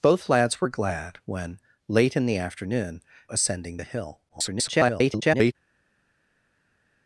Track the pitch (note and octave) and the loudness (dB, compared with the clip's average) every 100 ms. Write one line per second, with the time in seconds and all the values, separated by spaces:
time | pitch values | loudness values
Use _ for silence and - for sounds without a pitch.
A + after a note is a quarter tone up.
0 | C#3+ F3+ - B2+ A#2+ - D#3 A#2+ G2 E2+ | 4 4 2 2 2 0 -4 -2 -2 -2
1 | E2+ - - F#2+ E2+ F2+ _ _ - G#2+ | -8 -14 -8 -8 -8 -12 _ _ 0 2
2 | B2+ D3 B2 G2+ F2+ - F#2+ B2 F#2 E2+ | 4 2 0 0 -4 -8 -4 -4 -4 -10
3 | _ - _ G#2+ - F#2 F2 E2+ E2+ B2 | _ -20 _ -2 -2 -2 -6 -10 -8 -8
4 | E2 - _ - - F#2+ - E3 B2+ G2+ | -8 -14 _ -8 -6 -4 0 2 2 2
5 | C3+ G#2+ D#3 D#3 A#2 - _ _ _ _ | 0 2 2 4 2 2 _ _ _ _
6 | _ _ _ _ _ _ _ _ _ _ | _ _ _ _ _ _ _ _ _ _